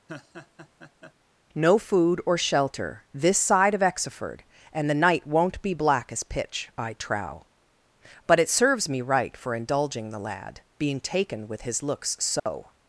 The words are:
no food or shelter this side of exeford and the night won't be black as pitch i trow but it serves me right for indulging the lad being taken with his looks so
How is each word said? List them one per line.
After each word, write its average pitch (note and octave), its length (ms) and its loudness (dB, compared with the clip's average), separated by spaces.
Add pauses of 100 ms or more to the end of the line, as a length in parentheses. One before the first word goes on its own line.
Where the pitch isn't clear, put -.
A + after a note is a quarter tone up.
(1500)
no E3 220 6
food F3 480 2
or F3 120 2
shelter C#3 760 -2
this D#3+ 240 2
side G3+ 380 4
of G3 60 -2
exeford B2+ 600 -2 (300)
and D3 180 -2
the D3+ 60 2
night E3 320 2
won't E3 340 2
be G3 120 -2
black D3 400 0
as A2+ 120 -6
pitch - 540 -8
i A2+ 160 -6
trow F#2 520 -6 (800)
but E3+ 140 6
it D#3+ 100 2
serves B3 380 2
me C3+ 140 -2
right B2 340 0
for B2 180 -4
indulging B2 560 -2
the G#2+ 80 -10
lad G2 440 -10 (160)
being C#3 220 -2
taken A#2+ 480 -4
with A2 140 -10
his A#2+ 200 -6
looks - 380 -6
so - 500 -4 (180)